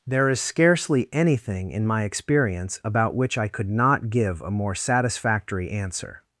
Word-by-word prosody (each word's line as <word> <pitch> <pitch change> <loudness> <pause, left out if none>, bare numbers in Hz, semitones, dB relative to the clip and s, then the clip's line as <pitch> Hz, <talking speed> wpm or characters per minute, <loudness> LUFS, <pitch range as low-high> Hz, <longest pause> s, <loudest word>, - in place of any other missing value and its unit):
There 135 +1 +3
is 130 -4 +1
scarcely 165 -6 +3
anything 120 - 0
in 105 +2 -3
my 110 0 0
experience 100 -5 -1
about 110 +1 0
which 130 +1 0
I 110 - 0
could 100 0 -6
not 120 +2 +2
give 105 -8 -1
a 90 - -10
more 100 -1 -2
satisfactory 110 -4 -1
answer. 95 -4 -7
110 Hz, 160 wpm, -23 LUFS, 100-130 Hz, -, There